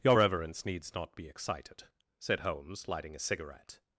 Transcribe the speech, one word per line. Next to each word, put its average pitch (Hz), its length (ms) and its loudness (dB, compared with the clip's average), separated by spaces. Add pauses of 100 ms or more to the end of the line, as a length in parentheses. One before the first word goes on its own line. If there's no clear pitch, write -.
"Your 127 140 8
reverence 90 500 4
needs 90 280 -4
not 85 220 -6
be 80 120 -10
excited," - 560 -8 (360)
said 101 200 0
Holmes, 80 480 -6
lighting 78 280 -4
a 71 40 -12
cigarette. 78 600 -6 (180)